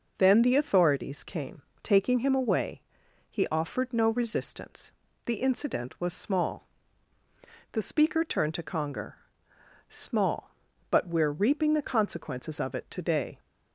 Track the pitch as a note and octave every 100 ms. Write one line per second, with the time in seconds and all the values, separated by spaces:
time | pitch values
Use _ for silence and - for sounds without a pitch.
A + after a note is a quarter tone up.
0 | _ - F#3 G#3+ A#3+ C4+ D4 F#3+ E3 C#3
1 | B2 C#3+ - E3+ C3+ - _ _ - G3
2 | A3 B3 C4+ C4+ B3 D3+ F#2+ - _ _
3 | _ _ _ - - D#3+ E3 - B3+ A3+
4 | A3+ A3+ A#3 C3+ - - - - - _
5 | _ _ - A#3+ C4 B3 C4 B2 B2 -
6 | F3 - - F#3+ C#3 G2+ _ _ _ _
7 | _ _ _ _ - - _ A3 - -
8 | D4+ D#4+ E4 - D#3 D#3+ D#3+ E3+ D3 A2+
9 | A2 - _ _ _ _ - - _ -
10 | - A3 F#3+ - - _ _ _ _ F3+
11 | F3 E3 D3+ D3+ G#3+ D4 D4+ D4+ - A#3
12 | G#3 - - B2+ - D3 C3 B2+ - -
13 | F3 D#3 G2 A#2 _ _ _